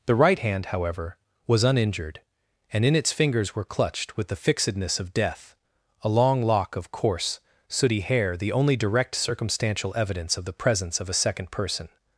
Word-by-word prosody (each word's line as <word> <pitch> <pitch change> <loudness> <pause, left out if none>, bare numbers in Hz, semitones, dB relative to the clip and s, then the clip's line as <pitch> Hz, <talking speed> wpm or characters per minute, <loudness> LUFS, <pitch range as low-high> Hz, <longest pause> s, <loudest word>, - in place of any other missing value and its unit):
The 120 - +5
right 175 +10 +6
hand, 95 -5 -2
however, 85 0 -5 0.3
was 115 0 +4
uninjured, 105 -11 +1 0.5
and 110 +3 +1
in 145 +4 +5
its 155 - +4
fingers 120 -10 +1
were - - -3
clutched, - - -3
with - - -4
the - - -5
fixedness 95 0 0
of 90 -2 -9
death, - - -3 0.5
a 110 - -1
long 125 +3 +4
lock 105 -5 +1
of 90 - -8
coarse - - -1 0.3
sooty 110 -6 +2
hair 100 -3 0
the 105 +4 -3
only 135 +1 +3
direct 120 +3 0
circumstantial 110 -4 -1
evidence 100 -5 -1
of 90 - -9
the 95 - -8
presence 95 -9 0
of - - -8
a - - -4
second 95 -3 +1
person. - - -4
105 Hz, 175 wpm, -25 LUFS, 95-120 Hz, 0.5 s, right